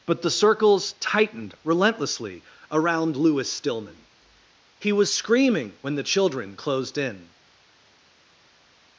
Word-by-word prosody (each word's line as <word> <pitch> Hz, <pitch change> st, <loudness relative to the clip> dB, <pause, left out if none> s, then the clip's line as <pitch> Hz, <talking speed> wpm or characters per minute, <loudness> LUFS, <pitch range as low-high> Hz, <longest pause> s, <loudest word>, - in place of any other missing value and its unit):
But 170 Hz, 0 st, -1 dB
the 170 Hz, -, 0 dB
circles 205 Hz, 0 st, +4 dB
tightened 200 Hz, -, -1 dB
relentlessly 155 Hz, -, 0 dB, 0.3 s
around 160 Hz, 0 st, +1 dB
Lewis 145 Hz, -2 st, +1 dB
Stillman. 110 Hz, -3 st, -6 dB, 0.7 s
He 210 Hz, -, -1 dB
was 205 Hz, -1 st, +3 dB
screaming 230 Hz, -, +2 dB
when 140 Hz, +2 st, -5 dB
the 135 Hz, -, -4 dB
children 130 Hz, -, 0 dB
closed 130 Hz, +4 st, -5 dB
in. 105 Hz, -12 st, -5 dB
160 Hz, 105 wpm, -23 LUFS, 130-205 Hz, 0.7 s, circles